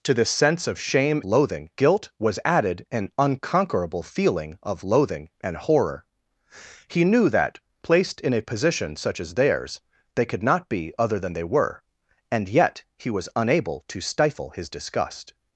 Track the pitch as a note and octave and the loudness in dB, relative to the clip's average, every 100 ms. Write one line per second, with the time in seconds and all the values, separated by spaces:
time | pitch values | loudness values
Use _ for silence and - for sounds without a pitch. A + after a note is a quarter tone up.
0 | - A#2 A2 - D3 E3+ - F#2+ - C#3 | 2 2 2 4 2 2 -4 -6 0 2
1 | C#3+ D3+ F#2+ A#2 C3 D#2+ D2+ - C#3 G3+ | 2 0 2 2 2 -2 -10 2 4 4
2 | - _ G#2+ F#2+ - E3+ G2+ F2 - A#2+ | -2 _ -2 0 2 2 2 -4 -6 -6
3 | G2 - C#3 C3 - F3+ F#3+ G2+ F2 F2+ | -4 0 0 0 0 0 2 -2 -2 -6
4 | - - F#3+ F2+ D2+ - - F#2 F#2 A#2+ | -6 0 0 0 -6 -10 -8 -6 2 2
5 | C#3+ D2+ D#2 _ F#2+ E2 - D#3 F2+ C2+ | 2 -4 -10 _ -8 -6 2 2 2 -4
6 | _ _ _ _ _ - - - _ F3 | _ _ _ _ _ -20 -20 -20 _ 2
7 | F3 A#3+ F#3 G2+ C#2+ - _ _ - E3+ | 4 4 4 2 0 -4 _ _ 2 2
8 | F#3+ - C#3+ A#2 - A2 D#3 - D#2+ D2+ | 2 -4 -2 -2 -2 0 0 0 -6 -4
9 | A2+ F#2+ E2 F2 C3+ C#2+ C2 - _ _ | -6 -6 -6 0 2 2 -4 -14 _ _
10 | _ - A#2+ A2+ A2+ F3 - G#2 D#2+ - | _ -2 -2 0 0 0 0 -4 -4 -2
11 | A#2 G#2 F#2 E2 E2+ C#3+ - - _ _ | 0 0 -2 -6 0 0 0 -6 _ _
12 | _ _ _ A2+ G2 B2 - - _ _ | _ _ _ -4 0 2 2 0 _ _
13 | B2 G2+ F2 - A2+ E3 G2+ C#2 - F#2+ | -4 -4 -4 -2 2 0 0 -10 -10 -10
14 | - - D3+ - C2+ - E2+ - - A#2+ | -6 0 0 0 -10 -10 -10 -12 -6 -4
15 | E2 - - _ _ | -4 -8 -20 _ _